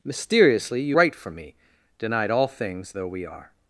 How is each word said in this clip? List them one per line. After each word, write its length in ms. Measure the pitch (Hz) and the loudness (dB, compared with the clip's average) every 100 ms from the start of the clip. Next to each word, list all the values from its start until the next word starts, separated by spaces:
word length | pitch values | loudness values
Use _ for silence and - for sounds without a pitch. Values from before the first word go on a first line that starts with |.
"Mysteriously 760 | 143 139 - 226 170 110 - 123 | -10 -10 0 6 6 6 -2 -6
you 160 | 143 | 0
right 240 | 147 170 - | 2 2 0
for 160 | - | -14
me, 240 | 82 76 _ _ _ _ _ | -14 -18 _ _ _ _ _
denied 340 | 110 113 104 | -4 -2 0
all 160 | 117 131 | 0 0
things 460 | - 107 92 92 | -2 -8 -8 -10
though 160 | 98 92 | -8 -8
we 180 | 92 | -8
are. 260 | 85 73 - _ | -10 -14 -20 _